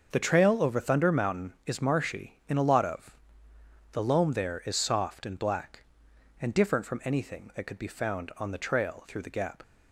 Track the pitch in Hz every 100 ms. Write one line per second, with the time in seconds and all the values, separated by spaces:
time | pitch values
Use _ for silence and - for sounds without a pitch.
0 | _ 120 - 165 196 226 147 117 - 139
1 | 175 151 98 90 92 - - 123 131 160
2 | 156 98 101 _ - 139 139 131 95 80
3 | - - - - - - - - - -
4 | 110 147 170 113 92 85 - - - 110
5 | 90 - 110 92 104 98 - - _ _
6 | - - - - 120 143 202 127 - 120
7 | 127 139 107 85 101 - 98 101 104 -
8 | 113 95 87 - 101 98 - 131 95 -
9 | - 107 90 107 92 - - _ _